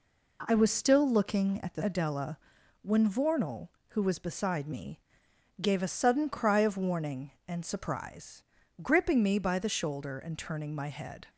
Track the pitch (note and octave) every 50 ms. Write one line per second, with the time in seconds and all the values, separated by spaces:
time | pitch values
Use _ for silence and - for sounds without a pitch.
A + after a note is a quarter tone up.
0 | _ _ _ _ _ _ _ _ - - A#3 G#3+ A3 G#3+ - - - - C4+ C#4+
1 | D4 C4+ A#3 G#3 G3 - - G3+ G3 G3 G3 - - F3 _ - - G#3 E3+ F#3
2 | E3 D3+ D3 C#3 C#3 - D#3 _ _ _ _ _ _ _ _ _ - F#3 G#3+ A3
3 | A3 G#3 F#3+ A#3+ C#4 D#4 E4 D4+ F#3 C#3+ A#2+ G2+ - - _ _ _ _ - A3
4 | G3+ F#3+ F3 - - F3 - - - F#3+ F3+ D3+ C#3 D3+ C#3+ - - C#3 D#3 _
5 | _ _ _ _ _ _ _ _ _ _ _ - E3+ G3+ G3 F3+ F#3 F3 - -
6 | - B3 A#3+ C#4+ D4+ C#4+ - - - G#3+ G3+ G#3 G#3+ A3 F#3+ G3 F#3+ F#3 F3 E3
7 | D#3 D3 C#3 B2+ C#3 C#3+ _ _ _ - F3 E3+ E3 - - F#3+ - - C#3 G#2
8 | - - - E3 - - - - _ _ _ _ _ _ _ - D#3+ - C#4+ E4+
9 | - - D4+ B3 G#3 G3 G3 G#3 F3+ F#3 F3+ F#3 G#3 G#3+ - - - D3+ C#3+ C#3
10 | C#3+ C#3 C3+ C3 - E3 D#3+ - - - D#3+ D3+ D3+ D3 D3+ D3 C#3+ D3 C3 -
11 | C#3 C3 B2 - - - _